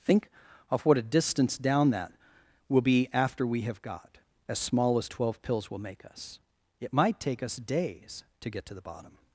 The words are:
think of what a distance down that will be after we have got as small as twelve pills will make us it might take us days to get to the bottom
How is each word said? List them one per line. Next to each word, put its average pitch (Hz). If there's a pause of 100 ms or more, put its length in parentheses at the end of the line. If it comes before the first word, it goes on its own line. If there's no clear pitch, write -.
think - (400)
of 123
what 147
a 117
distance 131
down 139
that 90 (580)
will 131
be 127
after 131
we 117
have 110
got - (300)
as 117
small 123
as 107
twelve 117
pills 110
will 101
make 98
us - (420)
it -
might 180
take 131
us 120
days 131 (160)
to 120
get 101
to -
the 92
bottom 82 (160)